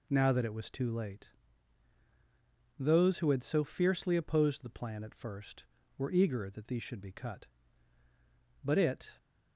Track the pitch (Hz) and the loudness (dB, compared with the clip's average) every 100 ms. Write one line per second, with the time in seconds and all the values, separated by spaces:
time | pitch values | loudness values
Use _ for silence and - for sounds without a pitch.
0 | _ 139 135 127 113 110 - - 123 117 | _ 2 4 2 0 -4 -10 -4 -2 -2
1 | 107 98 - _ _ _ _ _ _ _ | -6 -10 -18 _ _ _ _ _ _ _
2 | _ _ _ _ _ _ _ - 135 165 | _ _ _ _ _ _ _ -4 4 6
3 | 185 180 156 135 - 151 147 - 180 185 | 6 4 2 2 2 -2 -2 0 0 2
4 | - 170 - 156 151 135 123 - 117 107 | 0 -2 2 2 2 0 -10 -10 -8 -8
5 | 110 - 117 101 104 - _ _ _ - | -10 -10 -10 -10 -12 -20 _ _ _ -8
6 | 135 185 190 123 98 101 107 120 - 107 | 0 4 4 2 -4 -10 -6 -6 -6 -10
7 | 95 - 120 95 - _ _ _ _ _ | -10 -8 -8 -10 -16 _ _ _ _ _
8 | _ _ _ _ _ _ 135 170 156 - | _ _ _ _ _ _ -2 2 2 0
9 | - - _ _ _ | -12 -20 _ _ _